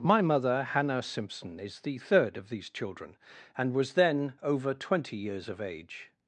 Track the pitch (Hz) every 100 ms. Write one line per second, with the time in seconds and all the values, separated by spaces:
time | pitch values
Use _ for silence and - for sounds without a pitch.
0 | 151 220 175 147 127 127 127 147 143 131
1 | - - 101 - 95 85 101 - 147 131
2 | - 190 113 - 95 110 87 - 107 90
3 | 78 - - - - - 131 127 131 -
4 | 175 147 143 131 143 143 135 135 - 185
5 | - 107 104 98 90 95 101 80 82 -
6 | - _